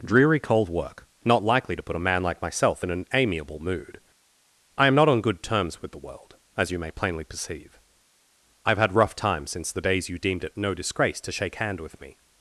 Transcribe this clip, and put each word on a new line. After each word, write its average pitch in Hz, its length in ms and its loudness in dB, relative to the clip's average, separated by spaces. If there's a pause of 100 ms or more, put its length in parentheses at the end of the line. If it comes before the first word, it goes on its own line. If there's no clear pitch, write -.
Dreary 131 360 6
cold 110 280 2
work, 85 400 -6 (160)
not 117 200 4
likely 110 320 0
to - 80 -10
put 85 120 -6
a 85 40 -4
man 92 240 0
like 87 180 -2
myself 87 420 0
in 90 80 -4
an 90 220 -4
amiable 82 460 -2
mood. 82 400 -6 (800)
I 139 100 6
am 135 80 6
not 151 140 6
on 120 120 4
good 101 220 0
terms 95 380 -2
with - 100 -12
the - 60 -16
world, - 400 -16 (200)
as 98 140 0
you 87 80 -4
may 80 120 -6
plainly 82 340 -4
perceive. - 540 -12 (880)
I 110 60 4
have 104 100 2
had 101 160 2
rough 107 200 4
times 85 360 -2
since 85 220 -8
the 92 80 -4
days 95 280 0
you 87 100 -8
deemed 92 260 -2
it - 100 -8
no 101 200 -2
disgrace 90 460 -2
to - 120 -8
shake 101 220 -4
hand 101 260 -4
with 78 200 -14
me. 69 180 -20 (220)